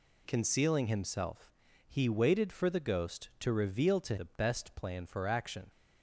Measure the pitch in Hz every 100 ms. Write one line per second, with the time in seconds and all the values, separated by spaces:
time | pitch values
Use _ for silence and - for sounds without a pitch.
0 | _ _ - 120 107 - 151 156 113 107
1 | 92 - 87 - - _ _ - - 143
2 | 123 107 120 196 202 - 180 175 131 90
3 | 87 - - - 127 110 101 98 170 196
4 | - 98 87 - 107 120 - - 98 90
5 | 87 101 95 117 - 104 92 _ _ _